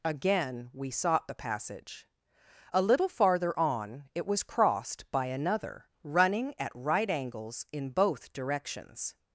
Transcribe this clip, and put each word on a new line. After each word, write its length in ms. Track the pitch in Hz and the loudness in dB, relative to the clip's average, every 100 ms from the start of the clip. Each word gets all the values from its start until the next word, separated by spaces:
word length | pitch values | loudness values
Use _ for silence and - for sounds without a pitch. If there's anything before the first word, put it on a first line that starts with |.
Again 680 | 165 147 185 196 135 120 123 | -4 -2 2 2 0 -4 -10
we 160 | 135 135 | -8 -6
sought 380 | - 175 160 - | -2 2 2 0
the 80 | |
passage. 720 | - 123 107 - 101 - - - _ _ _ _ - - | -10 -4 -4 -4 -12 -14 -18 -20 _ _ _ _ -20 -2
A 100 | 185 | 0
little 280 | 196 262 370 | 4 4 4
farther 520 | - 196 180 175 - | 4 4 6 0 2
on 460 | 160 120 104 127 139 | 0 0 -4 -10 -8
it 120 | 170 170 | -6 -2
was 180 | 202 | -2
crossed 680 | - - 196 101 - - - | -2 4 4 4 -4 -14 -4
by 160 | 135 127 | -2 -2
another, 640 | 131 156 214 - - _ _ | -2 0 -2 -4 -12 _ _
running 520 | 147 160 185 208 262 - | -2 4 4 2 -4 -4
at 140 | 139 | -6
right 360 | 123 131 175 220 | -4 0 0 0
angles 540 | 156 127 113 110 - - | -2 -2 -8 -10 -12 -10
in 180 | 147 135 | -6 -2
both 440 | 127 202 135 - | 2 2 2 -8
directions. 840 | - 131 143 - - - - - - _ | -8 -4 -4 -6 -12 -12 -12 -12 -12 _